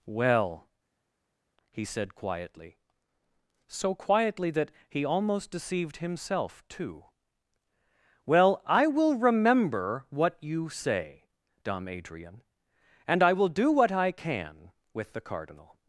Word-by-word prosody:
"Well," 110 -7 +1 1.0
he 110 - -7
said 100 -2 -6
quietly 85 -5 -9 0.9
so 190 0 -3
quietly 200 -3 +1
that 155 -2 -1 0.2
he 145 - -2
almost 195 +6 -1
deceived 175 -2 -5
himself 170 +1 -5
too, - - -11 1.2
"well, 180 +6 +6
I 290 - +5
will 310 0 +3
remember 225 - +3
what 170 +4 0
you 160 +1 -5
say, - - -4 0.4
Dom 95 -2 -6
Adrian, 85 +3 -13 0.6
and 175 +3 +4
I 175 0 +8
will 195 0 +3
do 215 - +2
what 255 -7 +5
I 185 -1 +1
can 90 - -8 0.2
with - - -8
the - - -8
Cardinal." - - -12
165 Hz, 115 wpm, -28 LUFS, -, 1.2 s, I